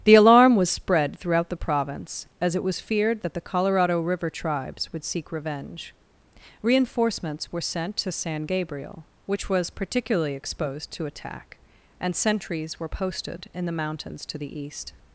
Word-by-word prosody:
The 215 0 +11
alarm 235 +3 +11
was 180 -4 +4
spread 165 -4 +1
throughout 170 -1 +1
the 180 - -5
province, 145 -1 -3
as 180 +1 +1
it 185 - -1
was 185 -2 -1
feared 220 +1 0
that 175 - -5
the 175 - -5
Colorado 180 -2 +2
River 170 0 -1
tribes 150 -1 -4
would 160 -2 -7
seek 170 -4 -4
revenge. 155 0 -7 0.7
Reinforcements 230 - +1
were 170 - -4
sent 170 +4 -4
to 185 - -1
San 155 -2 -4
Gabriel, 160 -3 -5 0.2
which 200 0 -3
was 180 -3 +1
particularly 195 - -1
exposed 145 +1 -6
to 160 - -5
attack, 145 - -12 0.4
and 180 0 -2
sentries 175 -8 -1
were 165 - -6
posted 185 +2 -6
in 180 - -5
the 170 - -3
mountains 155 -2 -6
to 150 - -7
the 145 +1 -9
east. 145 0 -9
170 Hz, 160 wpm, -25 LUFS, 155-195 Hz, 0.7 s, The